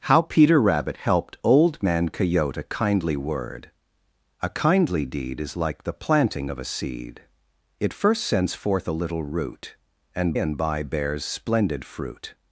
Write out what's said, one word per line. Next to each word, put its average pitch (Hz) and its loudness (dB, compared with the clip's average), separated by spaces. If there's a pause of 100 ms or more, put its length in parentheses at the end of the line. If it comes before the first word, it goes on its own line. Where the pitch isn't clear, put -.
HOW 135 6
PETER 151 6
RABBIT 76 2
HELPED - 0
OLD 143 4
MAN 85 2
COYOTE 82 0
A 76 -6
kindly 95 0
word, 67 -8 (720)
a 90 -2
kindly 151 2
deed, 64 -6
Is 73 -8
like 80 -4
the 85 -6
planting 123 0
of 69 -6
a 64 -10
seed; 60 -8 (580)
It 104 -2
first 214 0
sends 92 0
forth 95 -2
a 82 -2
little 82 -4
root 73 -6 (400)
And 87 0
and 78 -2
by 78 -2
bears 73 -4
splendid 95 -2
fruit. - -10 (160)